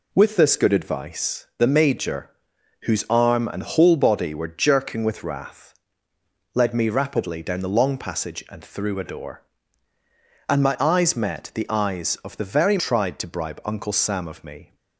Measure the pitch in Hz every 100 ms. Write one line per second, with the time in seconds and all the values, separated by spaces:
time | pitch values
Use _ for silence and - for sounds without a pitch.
0 | _ - 208 - 147 - 107 98 - 69
1 | 69 - - - - _ 120 143 156 -
2 | - 71 - _ _ _ _ _ - 110
3 | - 120 120 120 117 90 - - 175 160
4 | 127 104 85 76 82 - 147 135 135 113
5 | 110 104 82 69 71 - - _ _ _
6 | _ _ _ _ _ 123 117 117 113 110
7 | 139 123 90 82 80 92 92 104 135 135
8 | - 82 90 80 - 85 - - 104 98
9 | 87 76 67 - _ _ _ _ _ _
10 | _ _ _ _ - 143 139 135 143 180
11 | 175 117 104 80 - - - 107 101 92
12 | 80 - 101 - 98 127 185 202 - 117
13 | 95 78 85 85 80 76 - 107 - -
14 | - 98 85 80 78 76 82 _ _